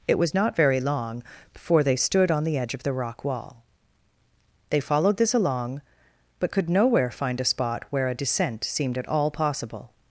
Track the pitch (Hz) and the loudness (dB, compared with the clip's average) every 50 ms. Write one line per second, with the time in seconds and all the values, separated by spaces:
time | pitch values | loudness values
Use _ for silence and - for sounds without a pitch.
0 | _ - 123 82 170 156 - 190 208 226 - - 156 139 131 131 127 139 147 131 | _ 0 2 2 2 0 2 0 0 0 2 4 4 4 4 2 0 0 -2 -2
1 | 120 113 113 120 - - - - - _ _ - - - 175 156 139 139 127 - | -2 -4 -6 -8 -10 -14 -20 -20 -20 _ _ -20 -2 2 4 4 4 4 2 0
2 | - - - 190 185 170 160 151 156 160 156 135 123 117 - 123 - 143 131 131 | 0 2 4 2 4 4 2 0 0 -2 -2 -2 -2 -4 -6 -6 -4 -4 -4 -2
3 | 123 117 117 - - 143 135 117 - 98 - 117 _ _ _ _ _ _ _ _ | -4 -6 -8 -6 -6 -4 -4 -4 -8 -12 -18 -20 _ _ _ _ _ _ _ _
4 | _ _ _ _ _ _ _ _ _ _ _ _ _ _ 156 147 - - 151 151 | _ _ _ _ _ _ _ _ _ _ _ _ _ _ -2 -2 0 2 0 4
5 | 165 202 202 - 233 220 - 240 196 147 131 123 120 120 131 143 _ _ _ _ | 4 2 4 2 0 2 2 2 2 2 0 -2 -4 -4 -6 -10 _ _ _ _
6 | _ _ _ _ _ _ _ _ 185 175 - 196 175 160 175 190 226 262 247 165 | _ _ _ _ _ _ _ _ -4 0 0 -2 0 2 2 4 4 4 4 4
7 | 127 123 - - 143 127 127 123 127 - - - 127 117 117 - - - - 139 | 2 0 -2 -4 -4 -4 -2 -2 -2 -2 -2 0 -2 -2 -2 -6 -6 -4 -2 -2
8 | 131 127 127 127 139 - - - 185 135 113 107 - - - - 143 127 120 127 | 0 -2 -2 -2 -4 -4 -2 -2 -2 -2 -2 -6 -8 -6 -4 -2 -2 -2 -2 -4
9 | - - 151 151 147 151 - - 160 151 135 - 135 113 - 107 120 - _ _ | -4 -2 0 0 0 0 0 0 -2 -2 -2 -4 -8 -8 -10 -12 -12 -16 _ _
10 | _ _ | _ _